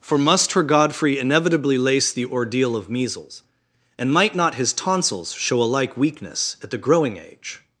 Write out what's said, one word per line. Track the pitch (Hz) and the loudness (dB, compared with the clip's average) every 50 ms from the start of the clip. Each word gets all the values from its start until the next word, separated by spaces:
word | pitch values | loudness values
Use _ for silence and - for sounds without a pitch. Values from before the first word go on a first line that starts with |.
For | - - 151 | -2 0 0
must | 143 143 151 180 185 - - - | 2 4 4 4 4 2 2 2
her | 190 160 | 0 2
Godfrey | 139 151 147 151 151 139 - 156 147 135 | 4 4 4 4 2 0 0 0 0 0
inevitably | 135 127 131 147 160 165 175 165 156 127 139 135 | 0 0 2 2 2 2 2 0 2 2 2 2
lace | 127 127 131 135 139 - - | 2 2 2 2 2 0 -2
the | - 127 123 | -2 -4 -6
ordeal | 123 127 123 120 110 117 131 131 123 117 | -4 -2 -4 -4 -2 0 0 0 0 0
of | 110 92 92 | -4 -4 -4
measles, | 117 127 127 113 - 87 76 67 - - _ _ _ _ _ _ _ _ _ _ _ | -4 -4 -4 -4 -6 -10 -14 -16 -20 -20 _ _ _ _ _ _ _ _ _ _ _
and | - 123 131 | -4 -2 2
might | 143 170 202 214 180 | 4 4 2 2 2
not | 180 170 160 127 | 0 0 0 0
his | 135 127 117 - | 0 -2 -2 -2
tonsils | - - 185 185 185 180 - 107 92 82 - | -2 -2 0 0 0 0 -2 -4 -6 -8 -10
show | - - - - 135 117 | -10 -6 -2 0 2 2
a | 117 | 2
like | 117 127 135 147 - - | 2 2 0 -2 -2 0
weakness | 120 139 156 147 - 101 - - - - - - _ | 0 0 0 0 -6 -14 -10 -6 -6 -6 -6 -6 _
at | - 107 | -10 -8
the | - | -8
growing | 107 101 131 160 170 151 123 101 | -6 2 2 4 4 4 0 -4
age? | 85 78 82 - _ - - - - _ _ _ _ | -8 -16 -20 -20 _ -16 -16 -16 -16 _ _ _ _